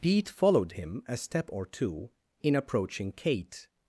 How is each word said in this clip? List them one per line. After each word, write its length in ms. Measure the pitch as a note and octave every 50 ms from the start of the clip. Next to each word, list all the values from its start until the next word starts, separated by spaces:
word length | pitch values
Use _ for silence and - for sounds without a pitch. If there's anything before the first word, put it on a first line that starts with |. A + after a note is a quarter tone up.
Pete 280 | - F3 G3 G#3 G3+ -
followed 420 | - - F#3 G3+ F#3+ B2 F#2+ E2+
him 320 | F#2 F2+ F2 D#2+ - - - -
a 80 | A#2+
step 320 | - - - - E3 D#3+ -
or 140 | - G2 F#2
two 440 | - - - C3+ G2 D#2+ D#2 F#2+ - _ _ _ _ _ _
in 160 | - D3+ C#3+
approaching 560 | C#3 C3+ - - G#2+ F#2+ F2 - - G2+ G2
Kate. 560 | - - - E3+ C3+ F#2+ F2 _ - - - _ _ _ _